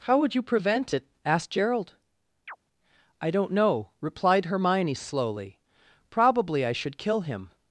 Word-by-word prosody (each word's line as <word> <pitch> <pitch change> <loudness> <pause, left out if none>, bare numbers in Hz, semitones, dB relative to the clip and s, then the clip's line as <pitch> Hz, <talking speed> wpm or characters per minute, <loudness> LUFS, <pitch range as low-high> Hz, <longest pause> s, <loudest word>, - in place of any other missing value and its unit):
"How 255 +2 +5
would 285 -4 +2
you 255 - +1
prevent 230 - 0
it?" 135 0 -2 0.2
asked 160 +2 +1
Gerald. 215 -1 -1 1.3
"I 160 +1 -2
don't 195 -1 0
know," 195 - +2
replied 185 +5 +2
Hermione 185 -3 +1
slowly. 110 -8 -5 0.5
"Probably 230 - +3
I 120 - 0
should 140 +3 -5
kill 215 +6 -1
him." 105 - -9
185 Hz, 140 wpm, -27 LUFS, 140-215 Hz, 1.3 s, How